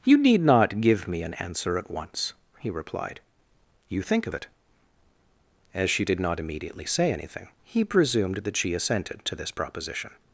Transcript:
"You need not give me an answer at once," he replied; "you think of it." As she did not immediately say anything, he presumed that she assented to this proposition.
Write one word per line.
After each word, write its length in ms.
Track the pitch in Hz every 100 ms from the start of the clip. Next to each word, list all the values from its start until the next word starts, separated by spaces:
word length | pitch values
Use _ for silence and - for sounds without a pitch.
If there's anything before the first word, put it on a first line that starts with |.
"You 140 | - 285
need 240 | 277 220
not 400 | 160 120 104 104
give 260 | 113 104 -
me 140 | 85
an 140 | 82
answer 420 | - 90 85 92 90
at 140 | -
once," 420 | 80 - - - - _ _
he 100 | 113
replied; 500 | 82 - 90 - - _ _ _ _ _ _ _
"you 120 | 92
think 240 | - 226 -
of 80 |
it." 140 | 73 - _ _ _ _ _ _ _ _ _ _ _ _
As 160 | 92 95
she 140 | -
did 160 | 98 90
not 200 | 87 85
immediately 460 | 80 78 78 - -
say 260 | - 170
anything, 380 | 85 76 - - _
he 200 | _ 233
presumed 540 | 214 190 131 117 95 95
that 180 | 101 -
she 180 | 95
assented 500 | 85 - 110 85 - -
to 100 | 78
this 160 | 78
proposition. 600 | - 76 - 80 - - - _